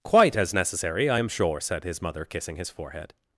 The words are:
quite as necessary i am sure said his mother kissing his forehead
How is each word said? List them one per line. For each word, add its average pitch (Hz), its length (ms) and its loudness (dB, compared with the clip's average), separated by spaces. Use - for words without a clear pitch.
quite 202 320 6
as 101 180 2
necessary 95 560 0
i 120 100 2
am 117 120 0
sure 80 320 0
said 80 220 -4
his 87 180 -6
mother 78 240 -6
kissing 82 320 -8
his 87 120 -8
forehead 82 440 -12